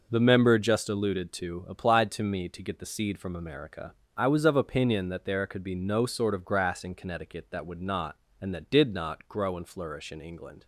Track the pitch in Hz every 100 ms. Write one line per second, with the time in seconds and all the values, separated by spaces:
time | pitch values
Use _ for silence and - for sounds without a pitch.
0 | _ 113 120 123 120 113 107 107 - 101
1 | 101 92 87 - 90 87 92 95 117 113
2 | 110 - 104 98 87 - 98 90 90 -
3 | 104 95 95 123 165 143 78 - - _
4 | _ - 127 151 156 139 123 131 127 104
5 | 92 90 - 98 98 101 92 92 95 107
6 | 123 - 113 98 87 101 92 - 92 92
7 | 92 82 80 85 - 90 80 85 92 95
8 | 80 - _ _ 98 95 80 143 143 92
9 | 80 76 - 107 98 87 85 - 82 73
10 | - 78 80 85 - -